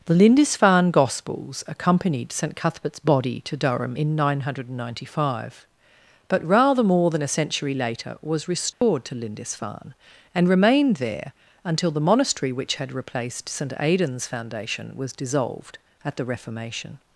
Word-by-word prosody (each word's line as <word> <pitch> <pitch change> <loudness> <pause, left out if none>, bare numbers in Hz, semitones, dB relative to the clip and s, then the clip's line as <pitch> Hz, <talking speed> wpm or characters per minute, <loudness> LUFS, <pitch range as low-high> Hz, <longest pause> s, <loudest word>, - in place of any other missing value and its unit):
The 165 - +3
Lindisfarne 205 -4 +7
Gospels 135 - 0
accompanied 165 -4 0
Saint 160 +1 -4
Cuthbert's 155 -2 -4
body 135 -5 +1
to - - -7
Durham 125 -3 -1
in 150 +4 -1
nine 145 -2 +1
hundred 135 -2 -7
ninety 125 +4 -6
five, 130 -6 -5 0.6
but 185 -1 +1
rather 250 +8 +5
more 175 -3 +4
than 165 -2 -1
a 145 - -2
century 145 -1 -1
later 120 -3 -5
was 155 +1 -4
restored 215 +6 0
to 140 - -9
Lindisfarne, 115 -3 -9 0.4
and 175 0 +3
remained 220 +6 +5
there 125 +2 -6 0.3
until 170 0 0
the 155 -1 -3
monastery 180 - +2
which 135 +1 -2
had 135 -2 -8
replaced 130 -2 -7
Saint 140 -4 -5
Aidan's 155 -5 0
foundation 115 -1 -7
was 135 -2 -7
dissolved 135 -1 -4 0.3
at 145 -1 -6
the 140 - -4
Reformation. 115 +5 -8
150 Hz, 145 wpm, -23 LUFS, 130-175 Hz, 0.6 s, Lindisfarne